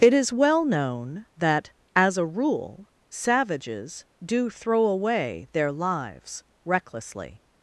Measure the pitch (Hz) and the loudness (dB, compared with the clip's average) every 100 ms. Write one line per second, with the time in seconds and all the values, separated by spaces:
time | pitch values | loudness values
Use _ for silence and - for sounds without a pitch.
0 | 233 277 254 240 285 320 311 160 135 123 | 8 6 2 2 4 4 2 0 0 -4
1 | 120 165 226 - 165 151 - _ _ 185 | -8 -12 -16 -2 0 0 -2 _ _ 4
2 | 190 185 165 180 294 165 - 135 202 _ | 4 2 -4 -2 -2 -2 -6 -14 -20 _
3 | _ - - 247 240 151 123 107 123 - | _ -6 0 0 0 -4 -6 -10 -10 -16
4 | - _ 175 240 240 - 226 226 220 190 | -20 _ -2 -2 -2 -4 -2 2 2 0
5 | 208 226 127 85 120 160 147 143 180 170 | 0 -2 -2 -6 -4 0 0 0 -4 -4
6 | 120 69 - - _ _ 170 180 - 113 | -6 -14 -18 -18 _ _ -2 -2 -2 -12
7 | - 101 78 107 _ _ | -12 -12 -12 -16 _ _